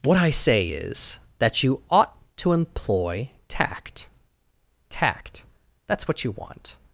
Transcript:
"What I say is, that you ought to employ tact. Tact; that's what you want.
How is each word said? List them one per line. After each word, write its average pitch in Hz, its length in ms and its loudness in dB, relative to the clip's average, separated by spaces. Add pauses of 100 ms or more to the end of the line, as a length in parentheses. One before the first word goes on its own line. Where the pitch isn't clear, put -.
"What 165 140 4
I 175 140 4
say 110 380 4
is, - 520 -6 (200)
that - 240 2
you 131 260 2
ought 190 260 2 (220)
to 175 160 0
employ 104 800 -2 (180)
tact. - 600 -6 (800)
Tact; - 560 -2 (420)
that's - 200 -2
what - 180 -4
you 120 60 -2
want. - 440 -14 (180)